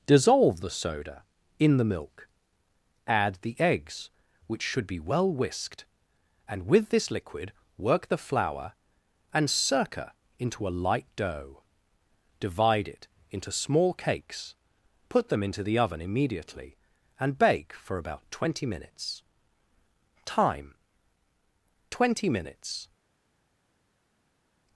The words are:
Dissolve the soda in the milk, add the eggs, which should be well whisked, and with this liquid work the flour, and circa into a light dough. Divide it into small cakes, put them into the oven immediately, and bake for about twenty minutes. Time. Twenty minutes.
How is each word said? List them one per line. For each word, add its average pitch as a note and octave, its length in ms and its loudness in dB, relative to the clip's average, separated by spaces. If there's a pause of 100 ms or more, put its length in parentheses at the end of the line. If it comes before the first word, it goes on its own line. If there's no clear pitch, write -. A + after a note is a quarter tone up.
Dissolve C#3+ 540 8
the F#2 100 -8
soda D2+ 520 -8 (360)
in D3+ 180 6
the A#2+ 80 4
milk, F2+ 420 -4 (760)
add G#2 380 2
the A#2 160 -6
eggs, D3+ 500 -2 (380)
which A2+ 160 -6
should - 240 -4
be F2+ 120 -6
well D3+ 320 0
whisked, - 540 -6 (640)
and G2 180 -8
with G3+ 240 4
this - 220 0
liquid F#2 420 -8 (240)
work C3 300 0
the F3+ 100 -2
flour, E2 560 -4 (580)
and D3+ 180 0
circa - 600 -2 (280)
into A2 280 -4
a F2+ 100 -2
light F#2 280 0 (100)
dough. D2 460 -6 (800)
Divide G#2+ 480 2
it - 200 -16 (220)
into G2 220 -8
small E3+ 420 2
cakes, - 640 -6 (520)
put - 220 0
them G#2+ 140 0
into G2+ 200 -6
the G#2+ 140 0
oven F2 240 0
immediately, F#2 760 -6 (420)
and C3+ 180 -4
bake C3 340 2
for - 280 -8
about D#2 320 -10
twenty D#3+ 340 -4
minutes. - 560 -10 (1040)
Time. D2 480 0 (1160)
Twenty A#3+ 360 2
minutes. - 600 -4 (1900)